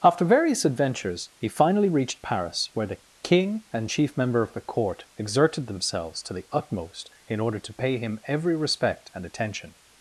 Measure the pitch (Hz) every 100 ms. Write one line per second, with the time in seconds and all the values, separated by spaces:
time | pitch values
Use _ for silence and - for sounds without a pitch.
0 | 180 - 175 254 330 254 156 123 139 120
1 | 98 87 - _ 110 - 156 202 202 156
2 | 127 - - 107 85 - - - 107 95
3 | _ _ - 175 190 214 - 117 110 -
4 | 143 - 127 117 110 107 - - 104 87
5 | - - 107 117 160 160 117 98 - 92
6 | 82 - - 92 - 147 - 101 85 -
7 | - - - 110 113 110 - - 131 127
8 | 113 107 - 147 175 160 151 - 110 87
9 | - 95 85 - 110 107 76 - _ _